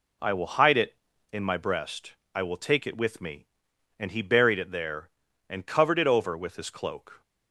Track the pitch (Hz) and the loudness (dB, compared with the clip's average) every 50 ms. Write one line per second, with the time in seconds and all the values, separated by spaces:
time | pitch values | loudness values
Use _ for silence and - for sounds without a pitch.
0 | _ _ _ _ - 107 101 90 87 - - - 139 151 147 120 107 - _ _ | _ _ _ _ -2 -2 -2 -2 -4 -4 2 6 6 6 6 4 2 0 _ _
1 | _ _ _ _ _ _ - 104 98 95 90 90 90 101 92 80 76 - - - | _ _ _ _ _ _ -8 -6 -4 -2 -4 -2 -2 -2 -2 -2 -4 -8 -12 -14
2 | - - - _ _ _ _ 98 92 87 87 - - - 147 143 - 117 - 110 | -14 -18 -20 _ _ _ _ -6 -4 -4 -6 -8 0 0 0 0 0 -6 -6 -4
3 | 113 113 - - 90 80 73 - _ _ _ _ _ _ _ _ _ _ _ - | -4 -4 -4 -6 -12 -12 -12 -12 _ _ _ _ _ _ _ _ _ _ _ -10
4 | 107 90 87 113 104 90 120 120 123 117 107 90 87 95 92 87 82 78 76 76 | -10 -6 -6 -6 0 4 4 6 6 6 4 0 -4 -6 -6 -6 -6 -6 -8 -10
5 | 76 _ _ _ _ _ _ _ _ _ 95 95 - - - 160 156 151 165 170 | -12 _ _ _ _ _ _ _ _ _ -10 -10 -10 -2 2 2 2 4 2 2
6 | 160 139 123 113 101 95 85 82 90 82 - - 80 - - - - 82 76 - | 4 4 4 4 2 0 -6 -6 -8 -8 -8 -10 -12 -12 -10 -8 -8 -8 -8 -8
7 | _ - - _ _ _ _ _ _ _ | _ -20 -20 _ _ _ _ _ _ _